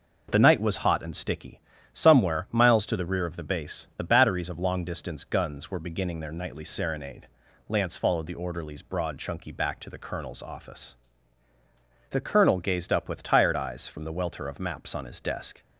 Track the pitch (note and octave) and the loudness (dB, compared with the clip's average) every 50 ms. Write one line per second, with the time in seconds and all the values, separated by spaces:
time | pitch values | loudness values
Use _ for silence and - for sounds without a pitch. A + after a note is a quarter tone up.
0 | _ _ _ _ _ - - G#2+ A#2 D3 D#3+ - G#2 G#2+ G2 - - G2 E2+ D#2 | _ _ _ _ _ 0 4 6 6 6 6 6 2 0 0 2 2 2 2 2
1 | - E2 D#2+ - - - F2 - - - - _ _ _ _ - _ _ _ - | -2 -4 -4 -2 -2 -2 -2 -4 -6 -16 -18 _ _ _ _ -20 _ _ _ 4
2 | - E3 D#3 C3 G2 E2+ D#2+ D#2+ F#2 - - A#2 A#2+ B2 A#2 A2 - - A2+ F#2 | 6 8 8 8 6 6 4 0 -4 -2 2 4 6 6 6 4 2 0 -2 -2
3 | F2+ F2 F#2+ F#2 F2+ E2+ E2 - D#2+ D#2 F#2+ E2+ D2+ - - - - _ _ - | -2 -2 0 0 0 -2 -4 -8 -4 -4 -4 -4 -2 -4 -6 -6 -6 _ _ -10
4 | F2+ E2+ A#2 B2 C3 A2+ F#2 F2+ E2+ E2+ F2 D#2+ F2+ F#2 F#2 F#2 E2+ E2+ E2+ - | 0 4 6 6 6 6 2 0 -4 -4 -4 -2 0 0 0 0 -2 -4 -4 -4
5 | - F#2 D#2+ D2 - _ - G2 F2+ D#2 D2 C#2 - - F#2+ F2 D#2+ F2 E2 F2 | -4 -6 -6 -6 -6 _ 0 0 0 0 -4 -8 -8 -6 -6 -6 -6 -6 -4 -4
6 | F#2 F2+ E2+ D#2+ D#2 D2+ D#2 E2+ F2+ E2 A#1+ D#2 D#2 - - - F#2+ E2 D#2+ D2+ | -4 -4 -4 -6 -6 -6 -6 -6 -8 -8 -8 -6 -6 -2 -2 0 0 -2 -2 -4
7 | C#2+ C#2 B1 G#1 - - _ _ _ _ _ _ _ - G#2+ G#2 F#2+ F2+ - - | -8 -10 -12 -14 -18 -20 _ _ _ _ _ _ _ -2 0 0 0 0 -2 0
8 | - G2+ F2+ E2 D#2+ D#2+ E2 B1 F2+ F2+ E2 E2+ D#2+ D2+ D2 C#2+ - _ F#2 F2+ | 0 2 2 2 -2 -4 -6 -4 -4 -4 -4 -4 -6 -6 -10 -12 -10 _ -2 -2
9 | E2 D#2+ D2+ C#2+ - - F2 E2 - D2+ D2 - D#2 D2 C#2+ - - - - D#2 | -2 -2 -4 -6 -6 -6 -6 -6 -8 -12 -4 -2 -2 -2 -2 -6 -12 -12 -12 -12
10 | - - F#2+ E2+ D2 B1+ B1 - - D2+ D#2 - - - - - - - - _ | -8 -6 -6 -6 -6 -6 -8 -8 -10 -10 -12 -12 -12 -10 -8 -8 -8 -8 -10 _
11 | _ _ _ _ _ _ _ _ _ _ _ _ _ _ _ _ _ _ _ _ | _ _ _ _ _ _ _ _ _ _ _ _ _ _ _ _ _ _ _ _
12 | _ _ - C3+ - - - G#3+ G3+ C#3+ G2 F2+ - G2 F#2 F2+ E2+ - G2+ E2+ | _ _ -4 -4 -2 2 4 6 6 6 4 2 0 0 0 0 2 2 0 0
13 | - - E2 - - - - C3 G2+ F2 D#2 D2 C#2 C2 B1 - - - - - | 0 -4 -8 -6 -2 2 4 4 6 4 2 0 -2 -4 -4 -4 -6 -6 -6 -8
14 | D#2 D#2 D#2+ F2 F2+ F2 - - D2 C#2 D2 - F#2 F2+ D#2 - _ - - D#2 | -8 -6 -4 -2 -4 -4 -4 -6 -8 -8 -6 -4 -6 -6 -6 -6 _ -6 -6 -6
15 | C2+ A#1+ - - - - C2 - - - - - _ _ _ | -6 -6 -10 -6 -4 -4 -4 -4 -6 -8 -10 -12 _ _ _